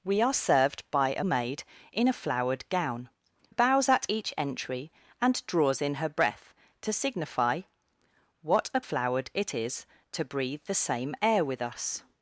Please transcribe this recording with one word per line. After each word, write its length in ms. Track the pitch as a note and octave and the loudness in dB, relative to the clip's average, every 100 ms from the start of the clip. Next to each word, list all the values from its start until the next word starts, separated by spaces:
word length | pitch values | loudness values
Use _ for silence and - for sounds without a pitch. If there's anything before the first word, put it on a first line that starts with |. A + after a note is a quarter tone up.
We 180 | F#3 G3+ | 0 2
are 120 | A#3+ | 2
served 500 | C4+ - C#3 C#3 - - | 2 4 4 4 0 -2
by 240 | C#3+ C3+ | 0 2
a 100 | - | 0
maid 400 | G3 C3 A#2+ C#3+ - - - | 0 0 -2 -6 -12 -20 -8
in 140 | - B3 | 0 0
a 60 | |
flowered 520 | - D#3 B2 B2+ C3 - | 0 -2 0 0 -2 -2
gown, 420 | F3+ D3+ A#2+ B2+ _ _ _ _ | -2 -2 -4 -10 _ _ _ _
bows 400 | - B3 C4+ C4+ | 2 4 4 4
at 160 | C4 - | 2 2
each 260 | A3 - - | -4 -4 -4
entry 540 | C#3+ C3 - B2+ D3+ _ _ _ | -4 -4 -6 -6 -8 _ _ _
and 240 | B3 B3 - | 0 0 -2
draws 340 | F3 C#3 C3+ | 2 2 2
in 140 | C#3+ | -2
her 140 | C#3 D#3+ | -2 -4
breath 440 | D3+ B2+ - - _ _ _ | 2 0 0 -20 _ _ _
to 100 | - | -6
signify 720 | G#3 C4+ G3 D3+ - A#2+ D3 - _ _ _ _ _ _ _ | -2 -2 -2 -4 0 0 0 -6 _ _ _ _ _ _ _
what 260 | D#3 G3+ - | 2 2 2
a 60 | C4 | -4
flowered 520 | - C#3+ B2 B2+ C#3 | -2 -2 0 -2 -2
it 200 | - G3+ | -4 -4
is 320 | B2+ A2+ - - _ _ | -4 -4 -6 -14 _ _
to 100 | - | -6
breathe 400 | D3 C#3 C3 D3+ - | -4 -2 -4 -6 -4
the 80 | |
same 400 | F#3+ - A#2+ C3 D3+ | -4 -2 -2 -2 0
air 240 | A3 G#3+ | 2 2
with 180 | D3 B2+ | 2 -2
us 400 | A#2+ - - - _ _ | -6 -6 -8 -10 _ _